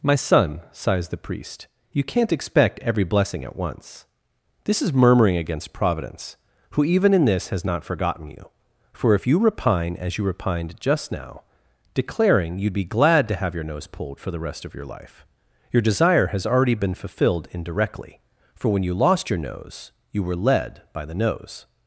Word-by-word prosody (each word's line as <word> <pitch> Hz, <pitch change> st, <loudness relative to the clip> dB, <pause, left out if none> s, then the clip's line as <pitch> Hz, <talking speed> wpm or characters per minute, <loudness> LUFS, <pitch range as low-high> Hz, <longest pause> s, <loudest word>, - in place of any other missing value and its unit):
'My 145 Hz, 0 st, +4 dB
son,' 85 Hz, -, +3 dB
sighs 90 Hz, -2 st, -2 dB
the -, -, -6 dB
priest, -, -, -10 dB, 0.2 s
'you 140 Hz, -, 0 dB
can't 235 Hz, -, 0 dB
expect 165 Hz, -, +2 dB
every 110 Hz, -3 st, 0 dB
blessing 100 Hz, +2 st, 0 dB
at -, -, -11 dB
once. -, -, -9 dB, 0.6 s
This 210 Hz, 0 st, 0 dB
is 160 Hz, -, 0 dB
murmuring 125 Hz, -7 st, +6 dB
against 80 Hz, -2 st, -5 dB
Providence, -, -, -4 dB, 0.3 s
who 145 Hz, -1 st, +2 dB
even 185 Hz, +4 st, +4 dB
in 170 Hz, -7 st, +5 dB
this 95 Hz, -5 st, +1 dB
has 95 Hz, 0 st, -4 dB
not 85 Hz, -4 st, -2 dB
forgotten 75 Hz, -1 st, -4 dB
you, -, -, -19 dB, 0.4 s
for 105 Hz, -, +3 dB
if 100 Hz, +4 st, 0 dB
you 160 Hz, +8 st, +5 dB
repine 95 Hz, -, +1 dB
as 90 Hz, +2 st, -5 dB
you 105 Hz, -, -2 dB
repined 85 Hz, -3 st, -4 dB
just -, -, -1 dB
now, -, -, -10 dB, 0.5 s
declaring 130 Hz, -, +2 dB
you'd 100 Hz, 0 st, -2 dB
be 100 Hz, -2 st, -2 dB
glad 145 Hz, -, +4 dB
to 105 Hz, -, -1 dB
have 90 Hz, -1 st, -4 dB
your 85 Hz, -2 st, -5 dB
nose 75 Hz, -1 st, -9 dB
pulled 70 Hz, -, -10 dB
for 95 Hz, -, -7 dB
the 85 Hz, -, -6 dB
rest 85 Hz, -, -8 dB
of -, -, -12 dB
your -, -, -10 dB
life, -, -, -16 dB, 0.5 s
your 120 Hz, -, +4 dB
desire 165 Hz, -, +4 dB
has 100 Hz, -3 st, -4 dB
already 125 Hz, -1 st, +3 dB
been 100 Hz, -3 st, -2 dB
fulfilled 85 Hz, -3 st, -1 dB
indirectly, 85 Hz, -1 st, -5 dB, 0.3 s
for -, -, -3 dB
when 100 Hz, -3 st, +1 dB
you 90 Hz, 0 st, -2 dB
lost 185 Hz, -, +2 dB
your -, -, 0 dB
nose, 75 Hz, -, -10 dB, 0.2 s
you 105 Hz, -, -2 dB
were 90 Hz, -1 st, -3 dB
led 130 Hz, +9 st, 0 dB
by -, -, -7 dB
the 80 Hz, +2 st, -11 dB
nose. 110 Hz, +4 st, -4 dB
100 Hz, 185 wpm, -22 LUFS, 85-130 Hz, 0.6 s, murmuring